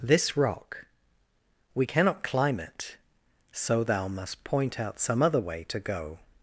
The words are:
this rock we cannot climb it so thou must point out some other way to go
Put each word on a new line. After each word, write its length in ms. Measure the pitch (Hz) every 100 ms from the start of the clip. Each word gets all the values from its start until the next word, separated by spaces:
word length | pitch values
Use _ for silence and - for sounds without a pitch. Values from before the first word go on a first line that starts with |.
this 320 | 117 165 -
rock 520 | 147 131 - - - - _ _ _ _ _ _ _ _
we 100 | 131
cannot 400 | 131 151 190 -
climb 380 | - 131 143 110
it 360 | 78 - - - _ _ _ _ _
so 320 | - - 117
thou 260 | 117 101 95
must 360 | 95 95 -
point 340 | - 139 135 -
out 220 | 107 -
some 220 | - 120
other 180 | 160 151
way 240 | 87 82
to 160 | 82 107
go 400 | 104 92 78 80 _ _